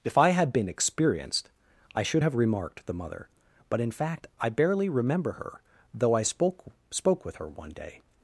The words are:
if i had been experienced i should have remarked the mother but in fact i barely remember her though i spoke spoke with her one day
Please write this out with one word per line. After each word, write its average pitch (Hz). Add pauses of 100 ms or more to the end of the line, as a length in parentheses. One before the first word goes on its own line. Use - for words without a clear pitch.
if -
i 151
had 175
been 107
experienced - (420)
i -
should 151
have 151
remarked 107
the 87
mother 85 (400)
but 113
in 117
fact 160 (120)
i 117
barely 185
remember 131
her - (340)
though 113
i 110
spoke - (260)
spoke -
with 82
her 78
one 76
day - (220)